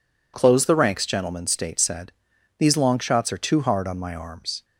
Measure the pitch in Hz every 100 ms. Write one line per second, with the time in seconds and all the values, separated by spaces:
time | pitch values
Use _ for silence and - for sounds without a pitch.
0 | _ _ _ - 131 123 - 156 120 92
1 | - 101 90 87 87 - 85 - - 85
2 | 92 _ _ _ _ _ 151 147 131 127
3 | - 123 - 95 - 156 127 98 92 90
4 | 87 85 82 85 - - _